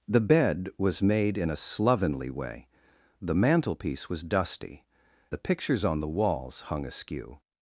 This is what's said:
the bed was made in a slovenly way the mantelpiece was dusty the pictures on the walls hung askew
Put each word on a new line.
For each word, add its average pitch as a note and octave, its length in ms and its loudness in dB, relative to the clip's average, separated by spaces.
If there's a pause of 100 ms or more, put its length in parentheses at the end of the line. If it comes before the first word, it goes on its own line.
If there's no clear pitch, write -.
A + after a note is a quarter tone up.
the A2 120 4
bed G2+ 580 4
was F#2+ 240 2
made G#2 360 4
in E2+ 120 0
a D#2 60 0
slovenly F2 720 0
way B1+ 380 -8 (540)
the F2 140 -2
mantelpiece G2 720 2
was E2 140 -6
dusty F2+ 600 -4 (500)
the - 60 -6
pictures C3+ 460 -2
on D#2+ 160 0
the D2+ 80 -4
walls D#2+ 540 -2
hung C#2+ 240 -6
askew B1+ 540 -10 (200)